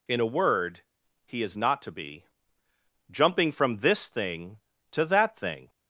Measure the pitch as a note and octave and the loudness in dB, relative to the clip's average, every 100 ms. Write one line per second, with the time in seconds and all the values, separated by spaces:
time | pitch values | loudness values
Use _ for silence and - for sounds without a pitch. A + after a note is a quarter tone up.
0 | - A#2+ A2+ C#3 F#3 G#2 F2 F2 _ _ | -2 0 2 2 2 2 0 -6 _ _
1 | _ _ _ A#2+ G#2 G2+ A#2 C#3+ - E2+ | _ _ _ -6 -4 0 0 0 -6 -12
2 | D2 D2 _ _ _ _ _ _ _ _ | -14 -16 _ _ _ _ _ _ _ _
3 | _ F#2+ D#3+ F3+ E3 - C3+ G#2+ D3 G#3 | _ 2 2 4 -2 0 0 2 2 2
4 | - A#2+ F#2+ E2 F2 G#2+ _ _ _ - | 0 -4 -4 -6 -12 -18 _ _ _ -4
5 | D#3+ G3 A3 - F#2 C#2+ B1+ _ | 2 2 2 -2 -6 -6 -14 _